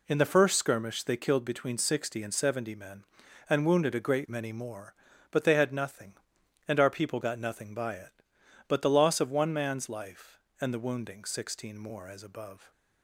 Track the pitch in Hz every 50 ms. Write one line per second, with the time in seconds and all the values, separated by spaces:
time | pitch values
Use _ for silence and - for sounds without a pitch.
0 | _ - 151 147 143 - - 185 196 185 - - - - 123 113 113 113 - -
1 | - - 123 120 - - 139 131 117 123 120 - - 131 120 117 - - 156 147
2 | - - - 113 107 104 - - - 139 127 131 117 110 110 104 98 98 98 101
3 | - _ _ - - - - - - - 156 147 147 160 175 180 160 131 110 120
4 | - - 135 131 147 - 117 117 113 110 110 113 123 123 113 98 101 - _ _
5 | _ _ - _ _ _ - 160 - 165 156 151 147 127 135 139 139 135 - -
6 | 98 98 - - _ _ _ _ _ _ _ _ _ - 151 143 139 135 - -
7 | 160 - - 123 120 117 120 120 113 113 113 - 110 104 104 117 117 113 101 92
8 | 95 - _ _ _ _ _ _ _ - - - - _ 143 139 - 143 139 147
9 | 151 165 160 - 156 127 135 147 151 160 156 151 143 139 135 131 - - 110 107
10 | 101 98 92 - - - - _ _ _ _ _ 139 131 120 117 117 123 123 123
11 | 113 104 95 104 98 - - 120 107 - - - - 110 104 104 107 110 113 104
12 | 90 95 101 98 107 101 98 113 107 101 98 98 - - _ _ _ _ _ _